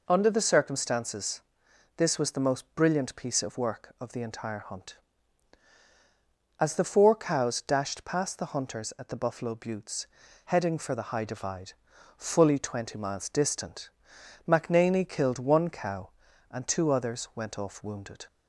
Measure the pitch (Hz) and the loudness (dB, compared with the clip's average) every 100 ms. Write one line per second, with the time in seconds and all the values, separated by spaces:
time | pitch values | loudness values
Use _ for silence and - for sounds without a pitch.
0 | - 185 214 214 - 160 143 139 - 120 | 4 4 6 4 4 4 4 -6 -2 -2
1 | 113 104 - - _ _ _ _ _ - | -2 -6 -8 -8 _ _ _ _ _ 0
2 | 165 - 147 135 135 127 - - 160 151 | 0 2 -2 0 0 0 -6 2 4 4
3 | 127 - 123 - 104 - 120 104 - - | -2 -6 -4 -2 -4 -2 -4 -4 -14 -14
4 | 123 127 113 - 113 107 - 92 - - | -10 -8 -8 -8 -8 -8 -10 -14 -14 -20
5 | _ _ _ _ _ _ _ _ _ _ | _ _ _ _ _ _ _ _ _ _
6 | _ _ _ _ _ _ 151 - 175 208 | _ _ _ _ _ _ 0 0 2 8
7 | 208 220 - 151 120 - - 139 139 - | 8 6 0 0 0 -2 0 0 0 -8
8 | - 180 190 - 175 143 131 113 110 - | -6 -4 -4 -6 -6 -4 -6 -8 -10 -12
9 | 127 120 120 - 120 113 113 107 - - | -10 -4 -4 -2 -6 -6 -6 -8 -8 -12
10 | - _ - - - 180 170 160 - 123 | -12 _ -20 -20 0 2 2 -2 -4 -4
11 | 107 117 107 110 98 92 95 - _ - | -4 -4 -4 -6 -6 -8 -14 -20 _ -20
12 | - _ - - 160 139 - 123 117 107 | -20 _ -2 6 6 6 -2 -6 -6 -6
13 | 101 98 - 143 143 - 92 - - _ | -6 -6 -2 0 0 -2 -8 -12 -18 _
14 | _ - - - - 165 - 170 180 185 | _ -20 -20 -14 2 2 4 4 6 2
15 | 185 - 135 123 127 156 170 - 104 98 | -2 0 0 0 4 4 4 -4 -8 -8
16 | 90 _ _ _ _ 123 127 - 160 131 | -12 _ _ _ _ -10 -4 0 2 2
17 | 120 117 - - 110 - 98 - 104 104 | 0 -6 -10 -8 -8 -6 -8 -8 -10 -10
18 | 98 113 - _ | -12 -16 -20 _